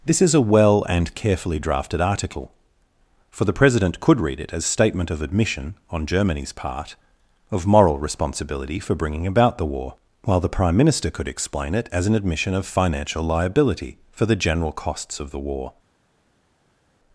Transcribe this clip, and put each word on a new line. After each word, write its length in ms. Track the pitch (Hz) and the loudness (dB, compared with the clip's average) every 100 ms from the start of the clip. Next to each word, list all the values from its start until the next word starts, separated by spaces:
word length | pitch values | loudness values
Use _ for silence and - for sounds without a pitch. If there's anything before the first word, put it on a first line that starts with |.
This 180 | - 160 | 0 2
is 120 | 185 | 4
a 80 | 160 | 4
well 420 | 110 107 107 104 - | 6 6 6 4 2
and 240 | 87 85 | 0 0
carefully 460 | - 110 90 95 80 | -2 -2 0 -2 -4
drafted 420 | 76 69 - 80 | -2 -4 -2 -2
Article; 520 | 90 101 92 78 65 _ _ _ _ _ _ _ _ | -2 -2 -6 -10 -14 _ _ _ _ _ _ _ _
for 160 | - | 4
the 80 | 101 | 4
President 460 | - 135 120 92 - | 8 6 6 2 2
could 200 | - 147 | 4 4
read 200 | 78 67 | 2 -6
it 120 | 78 | -8
as 140 | 85 | -6
statement 460 | - - 110 87 87 | -4 2 2 2 -4
of 100 | 80 | -4
admission 540 | 73 98 113 - 69 - _ | -2 0 0 -4 -10 -14 _
on 160 | 85 78 | -6 -2
Germany's 440 | 87 101 73 67 | 0 0 -2 -6
part 440 | - 73 65 76 - _ _ _ _ _ | -10 -10 -8 -12 -18 _ _ _ _ _
of 160 | 101 90 | -4 4
moral 320 | 107 92 71 | 6 6 4
responsibility 800 | 73 - 71 - 71 69 69 90 | -4 -4 -6 -6 -8 -8 -6 -8
for 160 | - | -4
bringing 320 | 85 78 78 90 | -4 -2 -4 -2
about 320 | 95 120 - | 2 2 2
the 60 | |
war, 320 | 80 67 65 - _ _ | -6 -6 -10 -14 _ _
while 160 | - 90 | 0 0
the 180 | 95 - | 0 0
Prime 180 | - | 2
Minister 360 | 90 160 - 82 | 4 2 2 -6
could 160 | - 69 | -6 -10
explain 480 | - - 73 71 | -8 -8 -6 -4
it 120 | 104 - | -4 -4
as 160 | 90 92 | -4 0
an 80 | |
admission 400 | 110 98 80 - | 0 -2 -4 -4
of 100 | 95 | -4
financial 580 | 95 - 92 71 71 80 | -4 -2 0 -2 -6 -6
liability 760 | 82 82 90 110 139 85 64 - _ | -2 -2 0 2 0 -2 -10 -16 _
for 160 | - | -4
the 100 | 110 | 0
general 360 | 107 95 82 80 | 0 0 0 -2
costs 480 | - - 73 - - | -4 -8 -8 -10 -12
of 100 | 71 | -10
the 160 | 71 | -10
war. 280 | 69 69 65 _ _ _ _ _ _ _ _ _ _ _ _ _ _ | -8 -8 -10 _ _ _ _ _ _ _ _ _ _ _ _ _ _